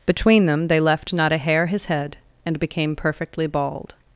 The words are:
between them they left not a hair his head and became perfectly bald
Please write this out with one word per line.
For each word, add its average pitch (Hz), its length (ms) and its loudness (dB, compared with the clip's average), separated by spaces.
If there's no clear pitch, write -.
between 214 400 4
them 156 220 0
they 160 120 2
left 156 340 0
not 160 180 0
a 160 60 2
hair 160 300 0
his 196 180 -4
head 147 320 -4
and 160 140 -4
became 156 360 -2
perfectly 160 520 -4
bald 143 480 -6